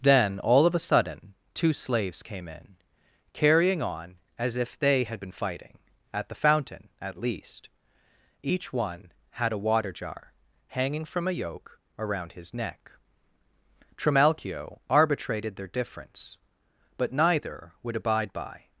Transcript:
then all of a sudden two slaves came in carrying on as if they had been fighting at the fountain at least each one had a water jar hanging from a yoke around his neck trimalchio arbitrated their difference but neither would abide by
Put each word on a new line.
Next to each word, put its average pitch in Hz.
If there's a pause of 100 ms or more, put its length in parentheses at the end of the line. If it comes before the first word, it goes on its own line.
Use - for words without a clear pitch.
then 113
all 127
of 170
a 175
sudden 98 (200)
two 165
slaves 107
came 92
in 82 (580)
carrying 165
on 87 (240)
as 120
if 123
they 139
had 113
been 95
fighting - (360)
at 104
the -
fountain 151 (100)
at 98
least - (720)
each 180
one 90 (180)
had 117
a 107
water 107
jar - (360)
hanging 143
from 175
a 185
yoke 87 (200)
around 98
his 87
neck 113 (1040)
trimalchio 135 (100)
arbitrated 123
their 98
difference - (580)
but 123
neither 143 (100)
would 117
abide 110
by - (160)